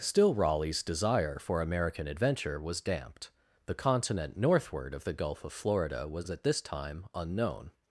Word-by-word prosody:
Still 205 Hz, -1 st, +6 dB
Raleigh's 75 Hz, -, +2 dB
desire 85 Hz, -2 st, +1 dB
for 85 Hz, -, -1 dB
American 85 Hz, -1 st, -1 dB
adventure 75 Hz, -, 0 dB
was 85 Hz, +2 st, -4 dB
damped. -, -, -5 dB, 0.4 s
The -, -, -3 dB
continent 115 Hz, -, +1 dB
northward 65 Hz, +2 st, +2 dB
of 70 Hz, -, -10 dB
the -, -, -2 dB
Gulf 75 Hz, -1 st, -4 dB
of -, -, -9 dB
Florida 75 Hz, -, 0 dB
was 85 Hz, +4 st, -7 dB
at 85 Hz, -, -8 dB
this 150 Hz, +1 st, +4 dB
time 75 Hz, +5 st, -7 dB
unknown. 90 Hz, +7 st, -3 dB
85 Hz, 160 wpm, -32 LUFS, 75-105 Hz, 0.4 s, Still